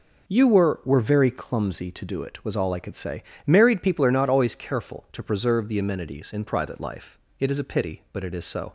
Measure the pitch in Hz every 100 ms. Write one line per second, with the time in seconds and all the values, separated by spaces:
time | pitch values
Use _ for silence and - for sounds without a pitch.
0 | _ _ _ 208 262 202 170 - - 135
1 | 113 143 131 - - 117 101 90 90 -
2 | 90 92 - - 113 101 95 90 - -
3 | - 71 - - - 180 240 240 196 185
4 | 131 131 135 135 120 - - 123 - -
5 | _ - - 104 120 117 107 104 98 95
6 | 82 73 - 104 104 98 76 - 67 -
7 | - _ _ _ 135 139 143 147 87 -
8 | _ 101 90 87 - 92 -